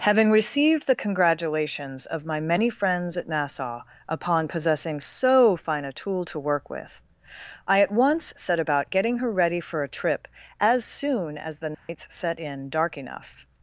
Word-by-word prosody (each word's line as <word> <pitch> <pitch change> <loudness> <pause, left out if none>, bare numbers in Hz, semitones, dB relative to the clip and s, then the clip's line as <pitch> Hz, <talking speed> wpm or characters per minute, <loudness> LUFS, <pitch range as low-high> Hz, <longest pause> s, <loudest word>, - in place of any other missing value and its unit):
Having 215 +1 +4
received 290 +9 +4
the 260 - +4
congratulations 155 - -1
of 160 -2 -7
my 155 -1 -4
many 170 +10 0
friends 180 -4 -2
at 175 - -5
Nassau 140 -6 -3 0.3
upon 160 0 -1
possessing 160 -1 +1
so 255 - +6
fine 155 -4 -5
a 135 - -9
tool 185 +3 -5
to 155 - -7
work 145 -1 -3
with, - - -12 0.6
I 195 +1 +4
at 200 -1 +2
once 280 +9 +2
set 175 -2 0
about 145 -3 -1
getting 230 +6 0
her 245 0 -3
ready 175 -4 0
for 160 -3 -5
a 140 - -7
trip - - -3 0.3
as 230 +3 +4
soon 205 - 0
as 155 0 -9
the 155 - -6
nights 155 +1 -10
set 170 -2 0
in 140 -4 -9
dark 160 +1 -2
enough. 95 - -14
170 Hz, 170 wpm, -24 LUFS, 150-210 Hz, 0.6 s, so